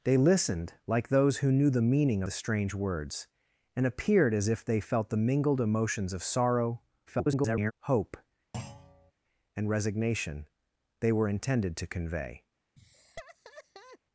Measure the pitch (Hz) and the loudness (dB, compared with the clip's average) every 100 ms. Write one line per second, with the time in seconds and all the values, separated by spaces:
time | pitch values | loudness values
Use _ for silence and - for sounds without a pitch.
0 | - 131 143 185 - 85 85 - - 117 | 4 4 6 4 0 -4 -6 -10 -2 -2
1 | - 135 139 127 139 135 143 123 113 139 | 2 2 4 2 2 4 4 4 2 4
2 | 143 101 92 - - 107 101 98 98 85 | 2 0 -2 -6 -2 -2 0 -2 -2 -4
3 | 76 - - _ _ _ _ - 127 - | -6 -10 -16 _ _ _ _ -4 -2 -2
4 | - 202 131 107 101 113 - 110 - 120 | 2 4 4 2 0 -2 0 -2 0 -2
5 | 101 107 113 143 147 135 110 110 110 - | 0 0 0 2 0 0 0 0 0 -2
6 | 92 92 - 131 123 123 117 117 _ _ | -4 -6 -4 0 2 2 0 -4 _ _
7 | _ - 147 139 135 110 104 - - 123 | _ -2 0 0 0 0 -2 -4 -2 0
8 | 87 - _ _ _ - - - - - | 0 -10 _ _ _ -14 -14 -20 -20 -20
9 | _ _ _ _ _ - 104 107 107 104 | _ _ _ _ _ -6 -2 0 -2 -2
10 | 113 110 - 73 76 _ _ _ _ _ | -2 -2 -4 -8 -12 _ _ _ _ _
11 | 113 110 107 101 - 127 95 80 85 90 | 0 2 2 0 0 0 -2 -4 -8 -6
12 | 82 82 64 62 _ _ _ _ _ _ | -4 -4 -6 -12 _ _ _ _ _ _
13 | _ - 571 - 440 523 - 392 494 508 | _ -20 -20 -20 -20 -20 -20 -20 -20 -20
14 | _ | _